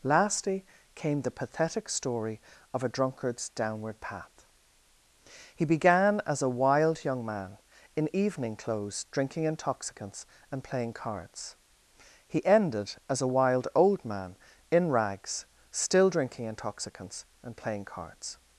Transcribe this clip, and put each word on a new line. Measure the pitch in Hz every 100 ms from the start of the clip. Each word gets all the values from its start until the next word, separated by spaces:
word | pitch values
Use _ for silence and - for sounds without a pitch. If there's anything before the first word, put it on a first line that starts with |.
Lastly | 131 156 208 - 202 190 - - _
came | - 156 147
the | 127 -
pathetic | 127 - 160 - -
story | - 135 120 110 110 - - _
of | 127
a | 123
drunkard's | 123 131 131 131 120 -
downward | - 110 110 110 107
path. | - 95 - _ _ _ _ _ _ _ _ _ - - -
He | -
began | 156 160 180 180 202 208
as | - 143
a | 135
wild | 123 131 143 160 160
young | 147 127
man | 113 104 95 101 _ - -
in | - 156
evening | 190 202 165 117
clothes | 107 - 110 104 - -
drinking | - 135 170
intoxicants | 156 160 - 127 - - 101 - - - _
and | 135
playing | - 131 117
cards, | 113 117 101 87 - - - _ _ _ _ - - _
he | 156 180
ended | 214 185 107 101 - -
as | 131
a | 131
wild | 131 131 127 -
old | - 190 196 117
man | 101 92 95 - - _
in | 165 180
rags | 123 107 98 - - - _ _
still | - - 185 190
drinking | 175 131 - 113
intoxicants | 110 113 - - - 92 - - _
and | 123 110
playing | 120 104 98
cards. | - 82 - - - _